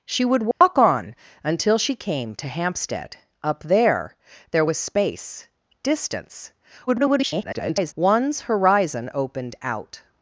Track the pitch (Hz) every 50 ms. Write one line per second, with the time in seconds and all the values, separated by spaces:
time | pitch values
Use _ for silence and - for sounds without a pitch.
0 | _ - - - 254 240 254 254 220 214 - _ 349 359 - 285 240 185 139 117
1 | 90 98 117 _ - - - _ - 151 165 156 - 208 220 220 - - 262 _
2 | - 208 160 139 120 110 104 - - 139 127 160 170 180 175 - - - 117 90
3 | 65 - - - _ _ _ _ - 151 147 _ - 151 180 214 240 214 131 92
4 | 78 82 _ _ _ _ - - - _ - 160 156 156 156 - - - _ 202
5 | 202 151 85 - - - - - - _ _ _ _ _ _ _ - 269 311 294
6 | - - - 92 - _ - - - - _ _ _ _ - - - 254 247 247
7 | 277 262 277 269 269 - - - - - 190 - - - 156 202 180 147 - -
8 | 165 190 208 233 262 285 294 - - - 226 202 190 185 196 202 190 151 - 120
9 | 117 127 - 143 135 131 _ 135 123 123 117 _ - 127 113 107 80 _ - -
10 | _ _ _ _